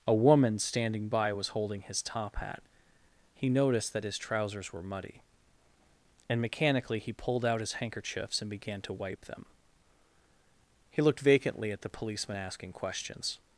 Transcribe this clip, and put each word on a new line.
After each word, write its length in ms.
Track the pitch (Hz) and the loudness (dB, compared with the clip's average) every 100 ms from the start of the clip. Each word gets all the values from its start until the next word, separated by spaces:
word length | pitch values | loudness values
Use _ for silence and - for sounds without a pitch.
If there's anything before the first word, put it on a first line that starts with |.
| - | 4
A 60 | |
woman 440 | 110 127 151 123 107 | 6 10 10 8 4
standing 520 | - 123 113 107 107 | 0 0 0 -2 0
by 240 | 113 104 | 0 2
was 160 | 101 98 | 0 -4
holding 340 | 110 104 101 | -2 -2 -4
his 180 | - - | -6 -6
top 360 | - 113 104 - | -4 -6 -4 -4
hat; 240 | - - - _ _ _ _ _ _ | -6 -10 -16 _ _ _ _ _ _
he 140 | - 135 | -4 0
noticed 440 | 127 139 117 - | 4 4 2 0
that 100 | 110 | -4
his 140 | 104 - | -4 -6
trousers 540 | - 110 104 101 95 | -2 0 0 -4 -8
were 100 | 95 | -10
muddy, 400 | 95 98 - - _ _ _ _ _ _ _ _ _ _ - | -6 -8 -8 -16 _ _ _ _ _ _ _ _ _ _ -4
and 140 | 117 | -2
mechanically 580 | 117 - 156 135 - 110 | -2 0 2 2 0 -4
he 140 | - | -4
pulled 320 | 107 - 123 | -6 -2 0
out 140 | 117 113 | 0 -2
his 140 | 107 | -4
handkerchiefs 680 | - 117 107 - - 104 - | -6 -6 -6 -8 -6 -4 -4
and 80 | 104 | -4
began 320 | 101 - 101 | -8 -8 -8
to 120 | - | -8
wipe 320 | 95 98 - | -6 -6 -8
them. 200 | - - - - _ _ _ _ _ _ _ _ _ _ _ _ _ | -12 -14 -16 -20 _ _ _ _ _ _ _ _ _ _ _ _ _
He 120 | - | 4
looked 180 | 151 135 | 4 6
vacantly 520 | 139 139 - - 107 | 6 6 4 -2 -4
at 100 | 101 | -4
the 80 | 110 | -8
policeman 480 | - 110 104 - | -6 -6 -4 -4
asking 360 | 101 95 - 92 | -6 -6 -8 -12
questions. 680 | - 95 92 - - - - _ | -6 -6 -4 -8 -6 -8 -8 _